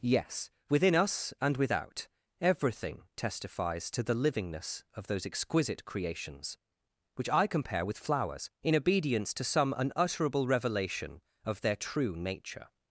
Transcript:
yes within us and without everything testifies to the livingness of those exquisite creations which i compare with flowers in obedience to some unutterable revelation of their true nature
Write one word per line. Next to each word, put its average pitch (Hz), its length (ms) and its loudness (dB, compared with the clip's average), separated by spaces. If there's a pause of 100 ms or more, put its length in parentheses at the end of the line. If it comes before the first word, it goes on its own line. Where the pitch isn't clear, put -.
yes - 460 0 (180)
within 160 280 6
us - 440 0
and 139 180 2
without 120 500 0 (340)
everything 143 600 0 (120)
testifies 87 760 -4
to - 100 -2
the 117 140 2
livingness 107 680 -2 (120)
of 101 100 -8
those 101 220 -2
exquisite - 580 -2
creations 82 720 -6 (560)
which - 160 -4
i 165 160 4
compare 113 400 0
with 104 140 -4
flowers 101 500 -2 (140)
in 156 120 4
obedience 147 600 2
to - 80 -4
some 139 340 2
unutterable 143 720 0
revelation 104 760 0 (240)
of 107 160 -4
their 104 140 2
true 117 400 -2
nature - 540 -6 (220)